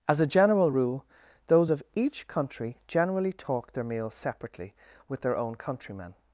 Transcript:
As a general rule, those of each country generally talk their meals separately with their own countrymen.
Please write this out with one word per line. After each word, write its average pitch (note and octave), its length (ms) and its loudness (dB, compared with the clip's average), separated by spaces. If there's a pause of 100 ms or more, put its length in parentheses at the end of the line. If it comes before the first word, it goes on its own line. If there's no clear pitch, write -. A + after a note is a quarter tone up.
As D3+ 140 2
a D#3+ 40 6
general F#3 460 4
rule, C3 360 0 (420)
those E3 240 6
of D3+ 140 0 (120)
each B3+ 320 -2
country B2+ 500 -6 (100)
generally F#3+ 440 0
talk B2+ 400 -6
their B2 120 -6
meals A2+ 320 -4
separately - 580 -8 (340)
with C3+ 140 -8
their B2+ 160 0
own A#2 180 -4
countrymen. G2 600 -10 (200)